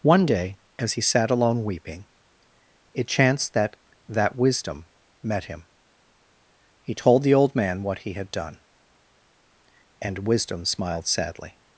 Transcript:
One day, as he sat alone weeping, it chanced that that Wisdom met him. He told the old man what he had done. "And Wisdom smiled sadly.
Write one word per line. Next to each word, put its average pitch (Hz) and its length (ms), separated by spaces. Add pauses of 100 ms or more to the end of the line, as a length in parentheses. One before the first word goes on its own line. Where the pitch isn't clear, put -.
One 175 240
day, 98 320 (220)
as 113 140
he 117 80
sat 113 280
alone 120 340
weeping, 90 440 (880)
it 123 120
chanced 135 460
that 107 220 (340)
that 104 260
Wisdom 120 520 (340)
met 104 240
him. 82 220 (1160)
He 113 140
told 131 280
the 139 120
old 135 180
man 98 300
what 95 160
he 101 140
had 95 180
done. 85 300 (1400)
"And 98 280
Wisdom 95 360
smiled 85 400
sadly. - 540 (180)